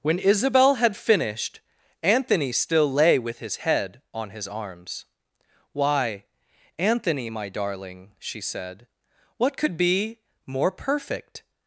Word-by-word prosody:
When 160 +3 +1
Isabel 260 +8 +5
had 230 -4 +2
finished 170 - +1 0.4
Anthony 200 - +3
still 150 +4 +3
lay 150 +2 +6
with 115 -1 -6
his - - -5
head - - -1
on 110 -3 -7
his 105 -2 -7
arms. 100 -4 -8 0.7
"Why, 140 -8 0 0.6
Anthony, 170 - +1
my 110 -3 -6
darling," 95 0 -7
she - - -7
said, 95 +6 -7 0.5
"what 260 +4 0
could 300 - 0
be 195 +6 +1 0.3
more 135 +6 0
perfect? 275 +9 -5
145 Hz, 125 wpm, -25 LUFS, -, 0.7 s, lay